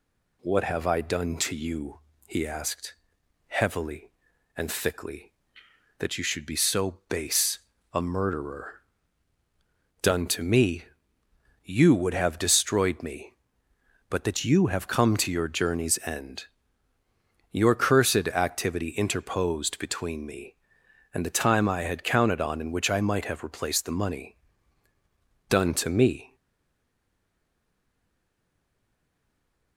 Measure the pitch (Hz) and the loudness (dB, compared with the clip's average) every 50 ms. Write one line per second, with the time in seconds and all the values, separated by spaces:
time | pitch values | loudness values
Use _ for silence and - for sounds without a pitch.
0 | _ _ _ _ _ _ _ _ - 87 95 98 - - 90 82 80 90 85 82 | _ _ _ _ _ _ _ _ -4 0 2 2 2 0 -4 0 0 2 0 0
1 | 80 78 92 87 90 85 82 78 - - 92 76 78 82 82 78 71 69 - - | 0 -2 -2 -2 0 -2 -2 -4 -4 -4 -4 -6 -6 -6 -6 -6 -6 -10 -12 -16
2 | _ _ _ _ _ _ - 90 78 76 76 78 78 - - - - - - _ | _ _ _ _ _ _ -4 -2 -2 -2 -4 -6 -6 -6 -8 -8 -12 -16 -16 _
3 | _ _ _ _ _ _ _ _ _ _ - - - 95 - 92 80 78 73 - | _ _ _ _ _ _ _ _ _ _ 0 0 0 0 0 -4 -6 -6 -8 -12
4 | - - _ _ _ _ _ _ _ _ _ - 82 78 - - - 90 - - | -14 -20 _ _ _ _ _ _ _ _ _ -6 -6 -6 -6 -2 -4 -4 -4 -4
5 | - - 71 71 - _ _ _ _ _ _ - - _ _ _ _ _ _ _ | -12 -12 -12 -12 -16 _ _ _ _ _ _ -20 -20 _ _ _ _ _ _ _
6 | - - - - 85 - - 87 76 80 80 73 - - - 101 95 95 90 _ | -6 -6 -6 -4 -4 -4 -6 -6 -8 -6 -4 -2 -2 0 0 0 -2 -2 -6 _
7 | _ _ - 85 78 71 - - - - - - _ _ _ _ _ _ - 87 | _ _ -6 -6 -4 -2 -2 0 0 0 -4 -8 _ _ _ _ _ _ -4 -2
8 | 87 87 90 95 98 98 87 78 71 71 69 71 - - - - _ _ _ _ | -2 -2 -2 0 0 0 -2 -4 -6 -8 -10 -12 -14 -14 -16 -20 _ _ _ _
9 | _ _ _ _ _ _ _ _ _ _ _ _ _ _ _ _ _ _ _ _ | _ _ _ _ _ _ _ _ _ _ _ _ _ _ _ _ _ _ _ _
10 | - 98 90 90 85 80 - - 85 87 107 127 123 92 82 82 - - _ _ | 2 2 2 2 0 -2 -4 -4 0 2 4 4 4 4 0 -6 -10 -20 _ _
11 | _ _ _ _ _ _ _ _ _ _ _ _ _ - 92 110 160 180 135 90 | _ _ _ _ _ _ _ _ _ _ _ _ _ -6 4 6 6 8 8 6
12 | 90 90 85 82 90 87 78 - 95 85 - - - - 107 104 95 92 85 - | 2 0 0 2 0 0 0 0 0 2 2 2 2 2 2 2 2 2 0 -4
13 | - 80 76 69 - - _ _ _ _ _ _ _ _ _ _ _ _ _ _ | -8 -10 -10 -12 -16 -20 _ _ _ _ _ _ _ _ _ _ _ _ _ _
14 | _ _ - 90 - 110 95 - - 117 143 190 190 113 95 92 - - - - | _ _ -6 -2 -2 -2 -4 -2 2 4 4 6 6 4 2 -2 -4 0 2 4
15 | 120 113 107 104 - 95 87 85 82 80 78 - 90 85 85 85 82 80 - - | 4 6 4 2 0 0 0 0 -2 -2 0 0 0 0 0 0 0 0 -2 -2
16 | - 82 80 71 67 65 65 64 - - _ _ _ _ _ _ _ _ _ _ | -2 -6 -8 -8 -10 -12 -14 -16 -16 -18 _ _ _ _ _ _ _ _ _ _
17 | _ _ _ _ _ _ _ _ _ _ - 98 104 117 117 - - - 135 135 | _ _ _ _ _ _ _ _ _ _ 0 4 4 4 4 4 4 6 6 6
18 | 123 - - 107 85 82 - 90 90 85 - - - 95 82 87 82 82 - - | 6 6 2 2 2 2 2 2 0 0 -2 -2 -4 -2 -2 -2 -6 -4 -2 -2
19 | 104 98 - 92 - - - 98 92 87 82 78 73 - - - 98 - - - | 0 0 0 -4 -6 -4 -2 0 0 0 0 0 -4 -6 -4 -6 -6 -6 -6 -4
20 | 92 85 80 76 76 73 67 67 - - _ _ _ _ _ _ _ _ _ _ | -4 -4 -4 -6 -8 -10 -12 -14 -16 -16 _ _ _ _ _ _ _ _ _ _
21 | _ _ - - 85 85 - - - 117 110 107 104 101 92 87 85 85 90 82 | _ _ -6 -4 -4 -2 -2 0 2 4 4 4 2 2 0 -2 -2 -4 -6 -6
22 | - - - 120 117 110 90 80 85 78 78 80 78 80 82 90 - - 98 101 | -4 0 4 4 4 4 2 0 -2 -4 -2 -4 -4 -4 -4 -2 0 0 0 2
23 | 104 101 101 98 - - 82 - - 78 - - - 76 - - - - 82 90 | 2 0 0 -2 -2 -4 -8 -8 -8 -12 -8 -8 -6 -2 -2 -4 -2 -2 -2 -2
24 | 101 95 82 67 67 - _ _ _ _ _ _ _ _ _ _ _ _ _ _ | -2 -2 -4 -6 -10 -16 _ _ _ _ _ _ _ _ _ _ _ _ _ _
25 | _ _ _ _ _ _ _ _ _ _ 107 98 92 87 82 - - 82 87 104 | _ _ _ _ _ _ _ _ _ _ 2 4 4 2 0 0 -2 0 4 4
26 | 127 113 78 - - - _ _ _ _ _ _ _ _ _ _ _ _ _ _ | 4 4 4 -2 -14 -20 _ _ _ _ _ _ _ _ _ _ _ _ _ _
27 | _ _ _ _ _ _ _ _ _ _ _ _ _ _ _ _ _ _ _ _ | _ _ _ _ _ _ _ _ _ _ _ _ _ _ _ _ _ _ _ _
28 | _ _ _ _ _ _ _ _ _ _ _ _ _ _ _ _ _ _ _ _ | _ _ _ _ _ _ _ _ _ _ _ _ _ _ _ _ _ _ _ _
29 | _ _ _ _ _ _ _ _ _ _ _ _ _ _ _ | _ _ _ _ _ _ _ _ _ _ _ _ _ _ _